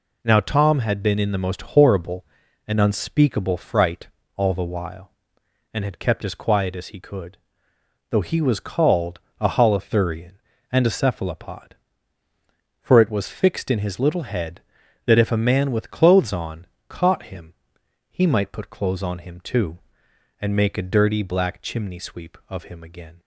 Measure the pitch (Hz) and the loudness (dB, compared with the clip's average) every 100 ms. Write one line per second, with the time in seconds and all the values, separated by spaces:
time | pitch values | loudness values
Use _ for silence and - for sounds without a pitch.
0 | _ _ 113 110 - 143 151 147 113 101 | _ _ 2 2 4 2 2 2 -2 0
1 | 104 104 101 98 92 95 - - 143 98 | 0 0 -2 -2 -2 -4 2 6 6 6
2 | 85 90 _ _ _ _ - 107 104 101 | 0 -10 _ _ _ _ -4 2 2 0
3 | - - 147 113 95 90 - 110 87 87 | -4 2 2 2 -2 -4 -2 0 0 -2
4 | - _ _ - 95 90 87 87 87 92 | -16 _ _ -2 -2 0 -4 -6 -8 -12
5 | 95 _ _ _ _ _ _ 110 101 - | -18 _ _ _ _ _ _ -6 -6 -4
6 | - 117 98 - - 104 95 90 - 95 | -2 -2 -4 -6 -2 0 -2 -8 -12 -16
7 | - 98 87 _ _ _ _ _ _ _ | -12 -12 -12 _ _ _ _ _ _ _
8 | _ 113 90 165 147 110 - - 156 87 | _ -2 0 0 0 -2 -4 0 2 2
9 | 85 - _ _ 104 - 113 101 - 110 | 0 -10 _ _ -2 4 4 2 0 0
10 | 90 82 85 95 _ _ _ 127 120 - | 0 -4 -12 _ _ _ _ 0 0 0
11 | 131 - 95 82 - 92 - _ _ _ | -2 -2 -6 -6 -12 -14 -16 _ _ _
12 | _ _ _ _ _ _ _ _ - 123 | _ _ _ _ _ _ _ _ 4 6
13 | 110 107 - - 190 - - 113 101 98 | 6 -2 -6 0 0 0 -4 -2 -2 -2
14 | 135 175 117 98 82 82 _ _ _ _ | -2 -2 -6 -6 -8 -12 _ _ _ _
15 | - 113 117 110 117 135 143 127 - - | 2 2 4 0 0 0 0 -4 -8 2
16 | 165 190 117 92 82 80 - _ _ - | 6 6 2 -6 -6 -10 -18 _ _ -2
17 | 180 190 - 92 80 _ _ _ _ _ | 0 0 -8 -16 -16 _ _ _ _ _
18 | _ - 180 113 98 - - - 98 92 | _ -2 2 2 -2 -8 -12 -4 -4 -2
19 | 92 87 87 87 - 127 87 82 _ _ | -4 -6 -12 -16 -4 -2 -2 -6 _ _
20 | _ _ _ _ 104 101 101 - 92 107 | _ _ _ _ -4 0 0 -2 0 2
21 | 104 107 95 92 90 - - 120 101 90 | 2 0 -4 -2 -4 -6 -8 -6 -6 -10
22 | - 87 82 - _ 92 - 85 82 85 | -12 -14 -16 -20 _ -10 -10 -16 -16 -16
23 | 80 85 | -18 -20